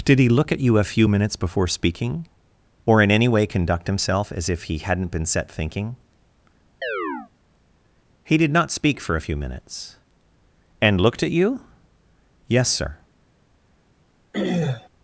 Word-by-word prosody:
"Did 140 -2 +6
he 130 -3 +6
look 145 +6 +3
at - - 0
you 120 -5 +4
a 105 - +4
few 110 +3 +3
minutes 105 0 +1
before 95 0 -2
speaking, 90 - -3 0.6
or 110 -2 +7
in 100 - +5
any 110 +4 +5
way 105 -3 +3
conduct 85 -3 -2
himself 100 +1 -1
as 90 -4 -5
if 85 -2 -3
he 80 - -5
hadn't 90 +1 -3
been 80 -2 -4
set - - -1
thinking?" 100 +9 -7 2.3
"He 155 - +3
did 160 -2 +3
not 170 -1 +3
speak 145 -4 0
for 80 - -2
a - - -3
few 80 0 -6
minutes." 65 -3 -11 0.8
"And 105 -4 +5
looked 115 - +2
at 170 +1 0
you?" 200 +10 +1 0.9
"Yes, 120 +1 +3
sir." 75 +3 -1
105 Hz, 150 wpm, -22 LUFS, 90-125 Hz, 2.3 s, or